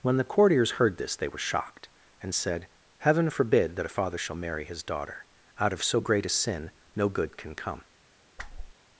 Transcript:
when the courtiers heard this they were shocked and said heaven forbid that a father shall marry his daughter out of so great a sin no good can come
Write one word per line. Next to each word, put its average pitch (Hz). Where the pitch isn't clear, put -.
when 127
the 131
courtiers 160
heard 110
this -
they -
were 71
shocked -
and 95
said 87
heaven 160
forbid 110
that 87
a -
father 90
shall -
marry 82
his 85
daughter 73
out 101
of 92
so -
great 104
a 92
sin 82
no 104
good 92
can 78
come -